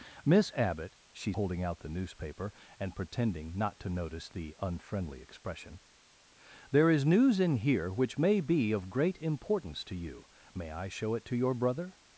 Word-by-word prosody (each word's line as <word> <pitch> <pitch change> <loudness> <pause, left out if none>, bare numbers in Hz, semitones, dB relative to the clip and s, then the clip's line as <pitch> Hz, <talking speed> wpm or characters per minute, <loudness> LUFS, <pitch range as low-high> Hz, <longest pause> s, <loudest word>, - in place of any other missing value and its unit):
"Miss 190 +7 +7
Abbott," 90 - -1 0.2
she - - -4
holding 90 -4 -2
out 85 -1 -4
the 70 - -11
newspaper, 90 +2 -7 0.3
and 95 -2 -5
pretending 90 -4 -3
not 105 +1 -2
to 100 - -6
notice 80 -3 -5
the 80 -4 -10
unfriendly 90 -6 -5
expression, - - -12 0.9
"there 150 +4 +8
is 155 -4 +5
news 210 - +7
in 170 -7 +4
here 110 - +1
which 130 +6 0
may 195 +7 +5
be 165 -12 +2
of 100 -4 -1
great 155 - +1
importance 160 +6 -2
to 95 - -9
you. 85 -2 -10 0.3
May 85 -3 -7
I 90 +4 -6
show 110 +3 -3
it 115 - -3
to 125 - -3
your 130 +2 +2
brother?" 130 +10 -2
105 Hz, 170 wpm, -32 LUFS, 90-145 Hz, 0.9 s, there